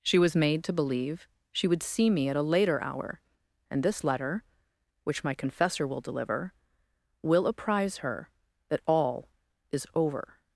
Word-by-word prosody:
She 185 - +5
was 175 -2 +6
made 155 0 +4
to 190 - -2
believe 145 0 -2 0.2
she 195 - +1
would 175 -3 +2
see 225 -1 +3
me 150 -10 +3
at 140 - -1
a 145 - +2
later 165 -1 +3
hour, - - -6 0.5
and 135 - -1
this 195 +1 0
letter, 140 - -1 0.6
which 150 -1 -3
my 145 - 0
confessor 145 +4 0
will 135 - -5
deliver, - - -4 0.7
will 170 +3 +4
apprise 200 -3 0
her - - -6 0.4
that - - 0
all 155 -6 +3 0.4
is 145 -2 -3
over.' 155 -4 -1
160 Hz, 160 wpm, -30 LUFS, 140-180 Hz, 0.7 s, was